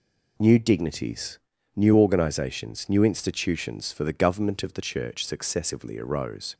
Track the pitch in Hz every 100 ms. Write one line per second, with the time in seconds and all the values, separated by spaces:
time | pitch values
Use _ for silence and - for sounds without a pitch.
0 | _ _ _ _ 107 117 113 90 82 -
1 | 58 57 - - _ _ _ - 104 107
2 | 101 92 78 73 65 - 55 53 - 101
3 | 110 85 - - - 82 - 55 - -
4 | 76 73 90 95 104 101 98 - - 67
5 | 58 - - 65 - 87 82 67 57 55
6 | 60 73 60 50 -